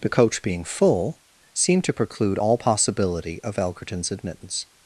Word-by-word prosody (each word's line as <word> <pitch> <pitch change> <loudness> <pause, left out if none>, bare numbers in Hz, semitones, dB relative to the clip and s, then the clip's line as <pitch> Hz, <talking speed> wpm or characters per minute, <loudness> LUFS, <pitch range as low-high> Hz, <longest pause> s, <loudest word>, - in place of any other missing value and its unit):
The - - -1
coach 120 -3 +4
being 90 -5 -4
full, 160 - +2 0.3
seemed 180 0 +4
to 150 - 0
preclude 105 -4 -1
all 110 +3 +3
possibility 95 -7 +1
of 105 -2 -7
Elkerton's 90 -1 -4
admittance. - - -6
105 Hz, 150 wpm, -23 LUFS, 90-120 Hz, 0.3 s, coach